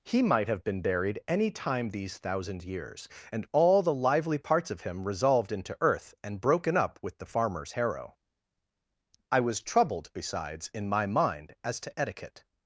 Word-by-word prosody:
He 245 +2 +2
might 115 - +4
have 110 -5 -2
been 95 -2 -3
buried 90 +3 0
any 210 +6 +2
time 125 - -2
these 95 -2 -7
thousand 95 -1 -5
years, 95 -1 -9 0.3
and 110 -2 -5
all 180 +6 +7
the 175 - +3
lively 145 +4 +2
parts 160 +4 +1
of - - -7
him 95 +2 -7
resolved 115 +5 +3
into 100 -3 -6
earth - - +2
and 105 -2 -8
broken 165 - +3
up - - +1
with - - -8
the - - -12
farmer's 90 -10 -2
harrow. 120 -1 -3 1.1
I 130 - +6
was 120 -4 -1
troubled - - +2
besides 80 +1 -6
in 105 -2 -5
my 100 +1 +1
mind 75 -6 0
as - - -3
to - - -11
etiquette. - - -6
105 Hz, 175 wpm, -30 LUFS, 95-135 Hz, 1.1 s, all